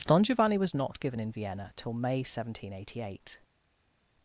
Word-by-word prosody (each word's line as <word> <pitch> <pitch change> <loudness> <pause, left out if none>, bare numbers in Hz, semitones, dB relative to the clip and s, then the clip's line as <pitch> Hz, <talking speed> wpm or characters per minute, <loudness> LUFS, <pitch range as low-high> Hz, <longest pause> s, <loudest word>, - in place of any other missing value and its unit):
"Don 160 +6 +9
Giovanni" 220 -3 +5
was 190 -5 +2
not 135 -2 -1
given 130 -6 -2
in 110 0 -3
Vienna 100 -3 -7
till 115 -1 -5
May, 125 +2 0
seventeen 115 -5 -4
eighty 105 +5 -8
eight. 95 -1 -5
120 Hz, 170 wpm, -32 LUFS, 105-150 Hz, -, Don